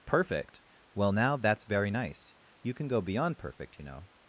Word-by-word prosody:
"Perfect!" - - 0 0.3
"Well, 100 0 +3
now, 120 +8 +4
that's 105 -4 +2
very 100 -1 +1
nice; 115 +3 -4 0.3
you 125 +1 -3
can 145 +3 -6
go 120 -4 +2
beyond 115 - -1
perfect, - - -12
you 75 - -15
know. 70 +7 -15
105 Hz, 180 wpm, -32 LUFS, 100-125 Hz, 0.3 s, now